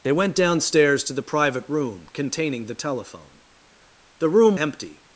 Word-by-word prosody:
They 135 - 0
went 190 +5 +1
downstairs 160 -6 +3
to 140 - -4
the 140 - -4
private 145 -3 -1
room 125 - -5
containing 140 -3 -4
the 120 - -10
telephone. - - -9 0.8
The 160 - +1
room 220 +1 +6
empty. 150 - -5
150 Hz, 150 wpm, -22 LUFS, 130-165 Hz, 0.8 s, room